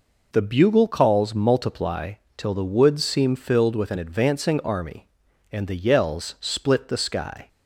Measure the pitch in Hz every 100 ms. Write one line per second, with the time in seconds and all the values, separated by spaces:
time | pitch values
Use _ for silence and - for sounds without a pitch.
0 | _ _ _ 113 101 120 196 220 220 -
1 | 123 104 104 107 107 123 110 - 87 85
2 | 82 104 _ - 110 98 95 104 143 147
3 | - - 131 127 - 123 117 113 98 95
4 | 82 85 131 139 - 151 - 95 80 -
5 | _ _ _ _ _ 107 95 92 104 139
6 | 85 80 - - - - 139 131 - 117
7 | - 98 73 - - _